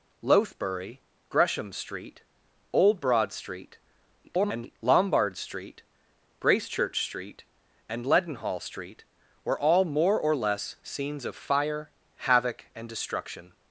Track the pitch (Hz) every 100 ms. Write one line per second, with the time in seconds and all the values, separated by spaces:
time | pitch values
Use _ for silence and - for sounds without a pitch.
0 | _ _ 117 170 220 - 98 92 98 131
1 | _ _ _ 143 170 - 104 92 - 95
2 | 107 - _ _ _ _ _ 143 196 208
3 | 131 120 104 - - 92 98 - _ _
4 | _ _ - 180 208 120 117 _ 117 151
5 | 196 143 104 92 - 95 98 - _ _
6 | _ _ _ _ 139 214 - - 101 -
7 | - 95 98 - - _ _ _ - 120
8 | 123 165 175 127 107 90 - - 90 110
9 | _ _ _ _ - 131 147 180 180 147
10 | 175 214 151 147 107 104 - - - -
11 | 139 147 120 - - 143 151 151 151 _
12 | _ _ - 123 120 113 - 120 113 113
13 | - 92 - 92 87 _ _